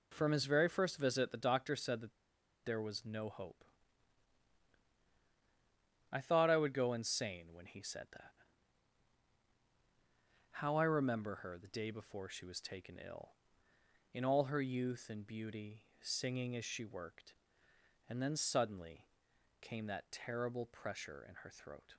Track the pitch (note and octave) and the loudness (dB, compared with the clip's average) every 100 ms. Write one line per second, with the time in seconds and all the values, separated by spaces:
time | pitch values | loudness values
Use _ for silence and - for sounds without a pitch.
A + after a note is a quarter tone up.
0 | _ - D3+ D3+ C3+ D3 E3+ - F#3 - | _ 2 4 4 6 6 6 4 0 4
1 | C3+ C3 B2 A2+ B2 B2+ - C#3+ - A#2 | 2 4 2 2 2 2 2 -4 -2 -2
2 | A2+ _ _ _ _ _ A#2+ A2+ G#2+ G2+ | -4 _ _ _ _ _ -2 -2 -2 -4
3 | A2+ G#2+ G#2+ - F2+ - - _ _ _ | -6 -4 -4 -6 -10 -12 -20 _ _ _
4 | _ _ _ _ _ _ _ _ _ _ | _ _ _ _ _ _ _ _ _ _
5 | _ _ _ _ _ _ _ _ _ _ | _ _ _ _ _ _ _ _ _ _
6 | _ C3+ - E3 E3 D#3+ D3 C3+ B2 A#2 | _ -6 4 6 8 8 6 4 2 2
7 | A2+ - A2+ F2+ E2+ E2+ F2 G2 - - | 0 -2 -2 -6 -12 -16 -14 -12 -10 -10
8 | - - - _ _ _ _ _ _ _ | -10 -14 -18 _ _ _ _ _ _ _
9 | _ _ _ _ _ _ _ _ _ _ | _ _ _ _ _ _ _ _ _ _
10 | _ _ _ _ _ - D3 D#3 D#3+ D#3 | _ _ _ _ _ -4 2 4 6 6
11 | C3 A#2 G#2 F#2+ F#2 F2 G2+ A2+ A2 G#2+ | 4 2 -2 -6 -8 -10 -8 -4 -4 -6
12 | - G2+ F#2+ - F2+ F2+ - F#2+ F2+ F2+ | -8 -8 -6 -8 -8 -10 -8 -10 -10 -12
13 | F2+ E2+ - _ _ _ _ _ _ _ | -10 -10 -12 _ _ _ _ _ _ _
14 | _ B2 C3 C#3 C3+ D3 C3+ B2+ B2+ B2 | _ -2 4 4 4 0 0 0 0 -2
15 | - G#2+ G2+ A2 A2 G#2+ G#2 G#2+ _ _ | -8 -10 -6 -6 -6 -6 -10 -12 _ _
16 | - - C3 B2+ B2 A#2+ - - A2 F2+ | -4 -2 0 0 -2 -2 -4 -6 -6 -6
17 | E2+ - - - _ _ _ _ _ _ | -8 -12 -20 -20 _ _ _ _ _ _
18 | - B2 C3+ D3+ - C3+ A2+ G2 E2 D#2+ | -8 -2 0 0 2 4 2 -2 -10 -14
19 | - _ _ _ _ _ - A2+ G#2+ F#2+ | -20 _ _ _ _ _ -10 -6 -4 -4
20 | - - - A#2+ A#2+ A#2+ A#2 - G#2+ - | -6 -10 -6 -2 -2 -2 -6 -6 -6 -6
21 | - C#2+ A1+ F#2+ - - - C#2+ - | -8 -12 -14 -14 -16 -16 -14 -14 -16